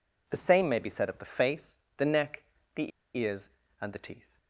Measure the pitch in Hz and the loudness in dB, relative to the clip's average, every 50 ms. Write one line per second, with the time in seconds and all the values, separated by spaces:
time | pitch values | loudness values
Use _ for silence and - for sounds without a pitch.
0 | _ _ _ _ _ _ - - - - 180 185 190 156 123 110 - 104 - - | _ _ _ _ _ _ -6 -4 4 6 6 6 6 2 0 0 -2 -4 -2 -2
1 | 107 95 - - - - - - 127 131 147 160 - - - _ _ _ _ - | -2 -2 -2 -10 -14 -10 0 2 2 2 0 -6 -12 -20 -20 _ _ _ _ 0
2 | 139 147 151 151 147 143 - - _ _ _ _ _ _ _ 160 156 - _ _ | 0 2 2 2 0 -2 -8 -18 _ _ _ _ _ _ _ -6 -6 -6 _ _
3 | _ _ - 123 117 104 101 98 - - _ _ _ _ _ _ 101 104 101 101 | _ _ -4 -2 -2 -2 -2 -4 -10 -18 _ _ _ _ _ _ -10 -10 -8 -10
4 | - - 104 - _ _ _ _ _ | -12 -12 -16 -16 _ _ _ _ _